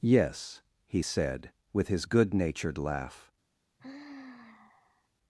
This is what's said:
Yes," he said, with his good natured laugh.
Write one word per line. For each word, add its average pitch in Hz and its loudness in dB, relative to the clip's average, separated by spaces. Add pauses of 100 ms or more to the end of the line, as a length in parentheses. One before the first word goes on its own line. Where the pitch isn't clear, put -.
Yes," 117 2 (240)
he 87 0
said, 67 -2 (200)
with 101 2
his 85 0
good 104 4
natured 82 -2
laugh. 71 -6 (2000)